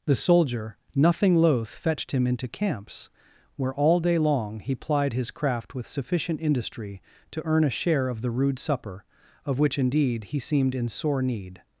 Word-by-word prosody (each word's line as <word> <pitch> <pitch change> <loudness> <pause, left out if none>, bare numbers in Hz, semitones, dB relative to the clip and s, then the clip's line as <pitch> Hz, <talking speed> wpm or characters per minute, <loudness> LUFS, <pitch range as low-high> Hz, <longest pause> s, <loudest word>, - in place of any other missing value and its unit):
The 140 - +4
soldier 120 - +3 0.2
nothing 170 +5 +4
loath 150 -10 +4
fetched 160 -3 -3
him 130 -2 +1
into 125 0 -1
camps, 125 - -5 0.5
where 130 -1 -2
all 155 +5 +4
day 175 0 +2
long 130 -9 0
he 135 +5 -3
plied 145 -1 -1
his 125 0 -2
craft 130 -3 -3
with 125 -3 -6
sufficient 155 +4 -2
industry 115 -9 -3 0.3
to 160 - -6
earn 160 0 +3
a 150 - +3
share 135 0 +1
of 120 -3 -5
the 125 0 -2
rude 135 +2 0
supper, 110 -11 -4 0.4
of 135 -2 -2
which 145 -1 +2
indeed 125 -4 +1
he 145 +7 -4
seemed 135 -1 +1
in 120 -2 -2
sore 140 +4 -1
need. 100 -8 -4
135 Hz, 180 wpm, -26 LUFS, 120-155 Hz, 0.5 s, The